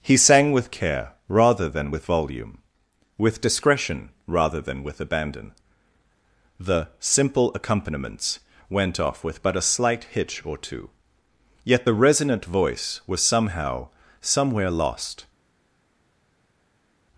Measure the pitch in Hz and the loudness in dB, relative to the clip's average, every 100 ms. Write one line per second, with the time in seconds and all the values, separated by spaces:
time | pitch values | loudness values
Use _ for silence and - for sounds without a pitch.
0 | - 131 - 139 147 135 117 - 87 69 | 4 4 8 8 6 2 -2 -4 -2 -2
1 | 57 _ - 101 117 107 82 76 71 78 | -6 _ 0 4 6 4 0 -2 -4 -6
2 | - 85 71 62 53 - _ _ _ _ | 0 0 0 -8 -12 -18 _ _ _ _
3 | _ - 110 - 117 - 147 139 - 73 | _ 0 0 0 -2 2 2 2 -2 -8
4 | - _ - 85 78 76 71 67 71 - | -10 _ -4 0 0 -2 -8 -8 -10 -10
5 | 78 80 76 65 50 _ _ _ _ _ | -6 -4 -4 -10 -16 _ _ _ _ _
6 | _ _ _ _ _ _ 92 87 76 _ | _ _ _ _ _ _ 0 0 0 _
7 | - - 139 135 123 - - 104 - 73 | 0 2 2 2 0 -2 -2 -2 -2 -8
8 | 62 50 - - _ _ _ 98 95 90 | -8 -8 -8 -8 _ _ _ -2 0 0
9 | 73 - 80 - 95 92 - - 120 117 | -4 -2 -10 -4 -2 0 -2 0 0 -2
10 | - 113 90 - 85 73 - 64 - _ | -6 -6 -4 -6 -10 -12 -10 -12 -14 _
11 | _ _ _ _ _ _ - 123 123 107 | _ _ _ _ _ _ 2 2 4 4
12 | 135 151 143 110 87 95 80 58 - - | 4 4 2 -2 -2 0 0 -2 -10 -12
13 | - 90 - 117 107 87 71 64 62 _ | -6 -2 0 0 0 -4 -6 -6 -10 _
14 | _ _ - - 139 110 92 82 73 58 | _ _ -4 -2 0 0 0 0 -2 -4
15 | - - - _ _ _ _ _ _ _ | -12 -14 -20 _ _ _ _ _ _ _
16 | _ _ _ _ _ _ _ _ _ _ | _ _ _ _ _ _ _ _ _ _
17 | _ | _